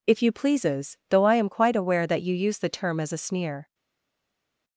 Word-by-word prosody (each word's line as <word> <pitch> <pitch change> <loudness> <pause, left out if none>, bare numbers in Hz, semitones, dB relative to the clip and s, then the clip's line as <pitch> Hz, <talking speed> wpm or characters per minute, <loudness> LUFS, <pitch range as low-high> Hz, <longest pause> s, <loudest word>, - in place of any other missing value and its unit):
"If 225 +1 +4
you 235 -1 +4
pleases, 190 - -2
though 190 0 +5
I 215 +2 +6
am 220 -4 +1
quite 230 +4 +2
aware 180 -4 +1
that 165 0 -1
you 180 0 -2
use 205 +3 -2
the 175 - -2
term 170 -4 -4
as 155 +1 -5
a - - -4
sneer." 155 -5 -6
185 Hz, 200 wpm, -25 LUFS, 165-215 Hz, -, I